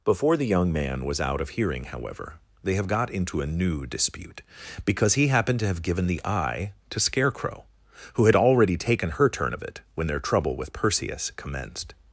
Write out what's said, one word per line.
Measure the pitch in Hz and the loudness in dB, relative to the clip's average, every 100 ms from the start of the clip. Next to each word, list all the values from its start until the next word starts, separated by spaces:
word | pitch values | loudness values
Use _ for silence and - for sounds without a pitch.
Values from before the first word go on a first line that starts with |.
Before | - 101 147 | 0 2 2
the | 160 135 | 2 2
young | 90 90 | 2 2
man | 78 69 65 | 0 -2 -4
was | 65 71 | -4 -2
out | 67 71 | -2 -2
of | 69 | -4
hearing, | - 101 64 | -2 -2 -2
however, | 62 60 55 50 50 - _ _ | -8 -10 -10 -10 -14 -16 _ _
they | 95 | -2
have | 95 98 | -2 0
got | 104 120 | -2 -2
into | 98 90 80 | -2 -2 -2
a | |
new | 71 82 92 76 | -2 0 0 -2
dispute, | 65 - - - 82 - - - - - | -6 -4 -4 -4 -14 -18 -20 -20 -14 -6
because | - 98 107 | -4 2 2
he | 139 143 | 4 4
happened | 135 - 123 | 2 2 0
to | 107 | -2
have | 85 | -2
given | 82 87 90 | -2 0 0
the | 87 | 0
eye | - 101 67 60 101 - _ | -2 -2 -2 -4 -8 -10 _
to | - | -4
Scarecrow, | - - 135 123 - - - _ _ - - | 0 2 0 0 -8 -8 -18 _ _ -20 -6
who | - | 6
had | 110 | 8
already | 104 120 127 98 85 | 8 8 6 6 4
taken | - 117 85 | 0 0 0
her | - 143 | 2 2
turn | - 64 | 2 -4
of | 58 | -4
it | - - _ | -10 -12 _
when | - 80 | -4 -2
their | 71 | -2
trouble | - 104 76 65 | 0 0 0 -4
with | 65 | -6
Perseus | - 110 - - - - | -2 0 0 -4 -8 -10
commenced. | - - 67 55 - - - _ | -10 -8 -8 -8 -12 -14 -18 _